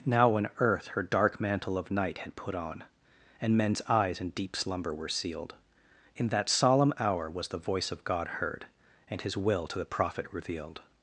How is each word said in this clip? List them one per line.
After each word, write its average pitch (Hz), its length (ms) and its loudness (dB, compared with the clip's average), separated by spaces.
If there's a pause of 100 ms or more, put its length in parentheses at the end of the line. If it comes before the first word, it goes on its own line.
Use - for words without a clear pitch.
Now 120 240 6
when 107 280 2
earth 110 300 2
her - 160 -2
dark 101 360 2
mantle 101 380 -2
of 87 140 -4
night 95 280 0
had - 160 -12
put 95 200 -8
on, 82 300 -8 (540)
And 113 160 4
men's 107 320 2
eyes 101 320 2
in 90 120 -4
deep - 240 -6
slumber 90 400 -4
were 80 120 -8
sealed; 80 460 -6 (640)
In 120 140 -2
that 104 200 0
solemn 139 480 6
hour 90 320 0
was 85 200 -6
the 90 100 -6
voice 95 320 -2
of 85 120 -8
God 85 240 -2
heard, - 380 -6 (460)
And 101 100 -6
his 98 160 -4
will 95 300 0
to - 120 -8
the 87 80 -4
Prophet - 460 -2
revealed. 80 520 -8 (200)